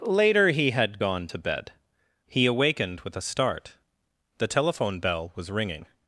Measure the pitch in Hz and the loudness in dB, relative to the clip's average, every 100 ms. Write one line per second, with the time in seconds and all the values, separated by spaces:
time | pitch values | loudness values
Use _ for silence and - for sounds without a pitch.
0 | - 196 214 208 196 151 139 123 107 104 | 0 4 4 6 4 4 2 2 0 0
1 | 101 92 85 87 85 76 - _ _ _ | -2 -2 -6 -6 -4 -4 -8 _ _ _
2 | _ _ _ 131 123 120 147 156 95 90 | _ _ _ 2 2 4 0 0 -6 -6
3 | - 95 - - 127 80 - _ _ _ | -10 -8 -6 -2 -2 -2 -12 _ _ _
4 | _ _ _ _ 110 - 156 - 107 92 | _ _ _ _ -2 0 0 -2 -4 -2
5 | 90 82 85 - 87 101 104 78 80 _ | -2 -2 -6 -10 -6 -4 -4 -8 -14 _